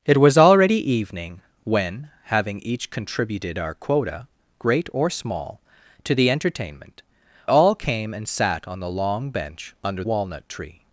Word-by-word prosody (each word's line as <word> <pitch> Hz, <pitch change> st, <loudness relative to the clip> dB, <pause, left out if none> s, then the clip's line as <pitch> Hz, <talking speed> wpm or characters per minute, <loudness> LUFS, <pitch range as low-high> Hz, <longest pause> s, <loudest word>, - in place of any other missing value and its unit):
It 145 Hz, -1 st, +5 dB
was 145 Hz, 0 st, +7 dB
already 190 Hz, +6 st, +8 dB
evening, 95 Hz, -, -4 dB, 0.2 s
when, 110 Hz, +5 st, -2 dB, 0.2 s
having 105 Hz, -2 st, -1 dB
each 120 Hz, +1 st, -6 dB
contributed 105 Hz, -5 st, -5 dB
our 80 Hz, -2 st, -6 dB
quota, 140 Hz, -4 st, -3 dB, 0.3 s
great 120 Hz, +8 st, 0 dB
or 155 Hz, +7 st, -1 dB
small, -, -, -7 dB, 0.4 s
to 145 Hz, -, +1 dB
the 125 Hz, -1 st, +4 dB
entertainment, 140 Hz, -, -5 dB, 0.4 s
all 185 Hz, +8 st, +6 dB
came 110 Hz, -, -4 dB
and 105 Hz, +1 st, -10 dB
sat -, -, -1 dB
on 90 Hz, +1 st, -11 dB
the 90 Hz, -, -7 dB
long 100 Hz, +8 st, -3 dB
bench 80 Hz, -, -9 dB
under 95 Hz, -1 st, -4 dB
walnut 100 Hz, -4 st, -5 dB
tree. -, -, -13 dB
110 Hz, 150 wpm, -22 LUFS, 95-145 Hz, 0.4 s, already